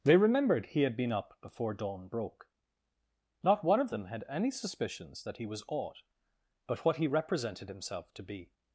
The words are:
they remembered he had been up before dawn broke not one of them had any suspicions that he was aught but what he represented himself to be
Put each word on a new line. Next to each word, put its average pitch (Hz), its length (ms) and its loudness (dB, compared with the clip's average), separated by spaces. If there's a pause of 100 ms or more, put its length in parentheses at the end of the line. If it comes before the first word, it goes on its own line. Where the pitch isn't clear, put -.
they 151 140 10
remembered 214 500 4
he - 140 0
had 127 160 2
been 120 140 -2
up - 300 -4
before 113 320 -4
dawn 98 340 -6
broke - 420 -6 (920)
not 202 200 4
one 180 160 4
of 269 100 0
them 104 160 -4
had 110 220 -6
any 175 220 -2
suspicions - 760 -6
that 104 140 -8
he 113 80 -6
was 104 220 -8
aught 123 300 -6 (680)
but - 160 -4
what 160 140 2
he 156 100 0
represented 131 640 -2
himself 95 440 -10
to 101 120 -14
be 92 260 -10 (240)